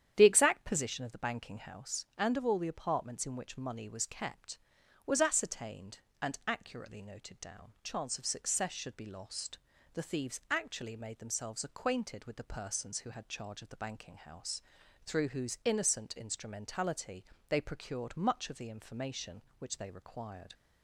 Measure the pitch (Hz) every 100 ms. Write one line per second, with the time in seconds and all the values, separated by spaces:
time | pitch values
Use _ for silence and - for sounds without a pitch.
0 | _ - 208 - 294 - - 165 123 -
1 | 123 - 120 120 - - - 95 - -
2 | - - 214 247 247 196 170 - - 156
3 | 120 120 139 127 - - 131 113 107 113
4 | - - 185 - - - _ _ _ -
5 | - 269 208 - - - 113 104 95 -
6 | _ _ 143 - - 233 - 123 110 113
7 | 101 98 - 185 - 87 - - - 196
8 | 156 - - - - - 185 - 135 -
9 | 107 95 95 - - - _ - - -
10 | - 165 131 - _ 311 320 - 117 110
11 | 113 113 117 - 117 110 139 - 247 254
12 | 220 104 - 113 117 - 98 - 101 -
13 | 120 110 107 - 104 104 110 - 107 110
14 | - 80 - 80 - - - - - -
15 | - 160 147 135 123 - 240 214 - -
16 | 110 - 110 - 113 104 104 - 180 156
17 | - 92 - - _ 151 - - - 131
18 | 117 - 208 - - 143 117 110 - 113
19 | 135 131 - 90 - - 131 - 98 92
20 | - 120 113 95 85 - _ _